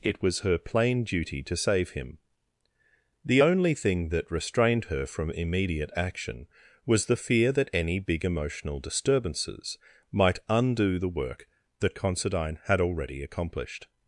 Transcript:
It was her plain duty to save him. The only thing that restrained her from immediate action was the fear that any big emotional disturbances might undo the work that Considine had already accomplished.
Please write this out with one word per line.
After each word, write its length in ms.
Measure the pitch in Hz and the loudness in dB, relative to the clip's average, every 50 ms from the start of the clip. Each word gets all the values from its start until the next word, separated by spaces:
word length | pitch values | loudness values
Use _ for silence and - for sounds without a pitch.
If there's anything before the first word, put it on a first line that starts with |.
It 200 | - - - - | -2 -4 -2 0
was 180 | - 95 90 - | 0 0 0 0
her 180 | - 98 87 | 2 2 0
plain 460 | 82 _ - - 113 117 123 123 123 117 | 0 _ 0 2 2 2 4 2 0 0
duty 400 | - 101 87 80 - 73 69 69 | 0 -2 -2 -2 -2 -6 -8 -4
to 120 | - 90 | -4 -4
save 360 | - - 117 101 92 87 - | 0 2 2 2 2 0 0
him. 260 | - 73 65 64 - - _ _ _ _ _ _ _ _ _ _ _ _ _ _ _ _ _ _ _ _ _ | -4 -8 -8 -8 -14 -18 _ _ _ _ _ _ _ _ _ _ _ _ _ _ _ _ _ _ _ _ _
The 200 | - 123 135 | 4 6 6
only 340 | 139 165 180 185 180 170 151 | 8 8 6 4 4 2 0
thing 340 | - - 104 92 87 85 80 | 2 0 0 2 2 0 0
that 220 | 85 82 - - | -2 -2 -2 -2
restrained 540 | 85 80 - - - 123 117 117 117 117 - | -4 -4 -4 -2 2 2 4 4 4 0 0
her 200 | - - 67 69 | -2 -4 -4 -4
from 260 | - - - 80 80 | -6 -4 -4 -4 -4
immediate 600 | - 82 85 85 85 95 95 90 80 76 73 - - | -4 -4 -2 -2 0 0 0 0 -2 -4 -4 -4 -4
action 500 | 85 90 90 - - - - - 60 - _ _ - - - _ _ _ | -4 -4 -4 -6 -8 -10 -10 -10 -10 -14 _ _ -20 -20 -20 _ _ _
was 200 | - 113 104 - | 2 2 2 4
the 100 | - 120 | 0 -2
fear 340 | - - - 123 113 113 127 | -2 2 2 2 4 4 4
that 160 | 135 139 135 - | 2 0 -2 0
any 260 | - 90 82 82 90 98 | -2 -2 0 0 -2 -2
big 240 | 95 - 85 82 | 0 0 -2 0
emotional 560 | - 92 87 78 76 73 - - - 78 73 69 | 0 -2 -2 -2 -4 -6 -8 -8 -8 -6 -8 -6
disturbances 1000 | 64 - - - - 135 139 135 117 85 71 - - - 50 - - - - _ _ - - _ _ _ | -8 -6 -8 -2 2 2 2 2 0 -2 -6 -6 -8 -8 -10 -12 -12 -14 -14 _ _ -20 -20 _ _ _
might 280 | - 101 95 92 92 - _ - | 0 4 4 4 2 0 _ 0
undo 500 | 110 117 127 127 123 110 104 95 92 90 | 2 2 2 2 2 2 2 2 2 0
the 100 | 92 92 | -2 -2
work 380 | 87 73 65 62 64 - - _ _ _ _ _ _ _ | -2 -4 -4 -4 -6 -12 -16 _ _ _ _ _ _ _
that 140 | 104 98 - | -2 -2 -2
Considine 640 | - - 95 90 - - 104 95 85 80 78 80 - _ | 0 -2 -2 -2 -2 -2 -2 -2 -2 -2 -4 -6 -8 _
had 160 | - 101 90 | 0 2 2
already 420 | 87 87 90 82 67 - 67 69 | 2 0 0 -4 -6 -6 -8 -10
accomplished. 680 | 69 - - - 87 82 - 73 62 - - - - _ _ _ _ | -10 -8 -6 -6 -6 -4 -4 -8 -8 -8 -12 -16 -16 _ _ _ _